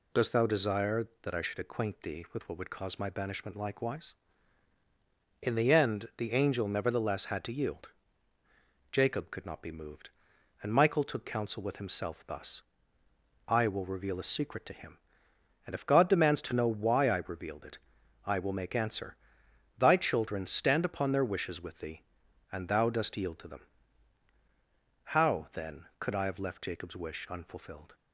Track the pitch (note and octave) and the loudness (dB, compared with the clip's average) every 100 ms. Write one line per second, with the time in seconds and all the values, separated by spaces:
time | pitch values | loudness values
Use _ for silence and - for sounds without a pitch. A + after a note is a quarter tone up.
0 | _ B2 A2 A#2+ A#2 G#2 G2+ G2+ G2+ A2+ | _ 2 4 4 2 2 0 0 0 -2
1 | A2 _ - F2 D#2+ - F2+ - A2 G2 | -4 _ -6 -4 -4 -6 -8 -4 -4 -4
2 | - D#2 - A2+ - E2+ F#2 - F#2+ - | -10 -10 -8 -10 -8 -8 -8 -6 -8 -4
3 | G2 F#2+ G2 G2 G#2 G2 G#2 - A#2 D3 | -6 -4 -4 -6 -8 -6 -6 -4 -6 -6
4 | - - _ _ _ _ _ _ _ _ | -14 -20 _ _ _ _ _ _ _ _
5 | _ _ _ _ C#3 A2+ A#2 D#3+ C3 G#2 | _ _ _ _ -2 2 4 6 4 0
6 | A2+ - A#2 A#2+ C#3+ B2 G#2 G2+ A2 A#2+ | -8 -8 -2 2 2 2 0 0 2 0
7 | G#2+ G2 - G2 - B2+ A#2+ - - _ | 0 -2 -2 -4 -4 -2 -4 -4 -16 _
8 | _ _ _ _ _ _ _ _ _ - | _ _ _ _ _ _ _ _ _ 2
9 | C3+ G#2+ F2 - F2 D#2 E2+ D#2+ D#2 D2 | 4 2 -6 -10 -8 -10 -10 -10 -12 -12
10 | - _ _ _ _ _ G#2 A#2 D#3 D3+ | -18 _ _ _ _ _ 0 4 4 4
11 | C#3 A#2 - A2 G#2 - G2 - G2 - | -2 -6 -6 -6 -4 -4 -6 -6 -6 -4
12 | F2 D#2+ - D2 - - _ _ _ _ | -4 -8 -10 -8 -6 -6 _ _ _ _
13 | _ _ _ _ - A#2 A2+ G2 F#2 F#2+ | _ _ _ _ 0 2 2 0 -4 -4
14 | G2 F2+ - - C#3+ - - - D#2 D#2+ | -4 -2 -2 -2 -2 -6 -10 -14 -16 -20
15 | _ _ _ _ _ _ - - - D3 | _ _ _ _ _ _ -10 -8 6 6
16 | F3+ F3+ D#3 D3 - A#2+ A#2+ G#2+ A2 B2 | 8 6 6 4 2 2 2 2 2 4
17 | C#3 F#2 - E2 E2 D2 - - _ _ | 4 2 -2 -8 -8 -10 -14 -18 _ _
18 | _ _ - G2 G2 F#2+ F2+ B2 A2 - | _ _ -2 -2 0 -4 -2 -2 -2 -4
19 | - - _ _ _ _ _ - B2+ F3+ | -6 -16 _ _ _ _ _ 4 6 6
20 | - A#2+ G#2+ G2+ F#2 - C#3 D3 F3 - | 4 2 0 -2 0 2 4 2 0 0
21 | C#3 C#3 B2+ G2 - E2+ F2 - D#2+ D#2+ | 2 2 2 0 -4 -6 -10 -10 -12 -12
22 | _ _ _ _ _ F#2+ F2+ G#2 A#2 A2+ | _ _ _ _ _ -8 2 4 4 2
23 | G#2+ - F2+ D#2+ E2 C#2+ - _ _ _ | -2 -2 -4 -4 -14 -16 -18 _ _ _
24 | _ _ _ _ _ _ _ _ _ _ | _ _ _ _ _ _ _ _ _ _
25 | - D#3 D#3+ F2+ D#2+ - D#2+ D2+ - _ | -2 2 4 2 -4 -8 -8 -12 -18 _
26 | - G2 G2 F#2+ F#2+ - - E2+ F2+ G2 | -4 -2 -2 -4 -8 -6 -8 -8 -10 -8
27 | E2 - - F2+ E2 F2 - D2+ D#2 - | -8 -8 -8 -10 -10 -14 -14 -16 -18 -20
28 | _ | _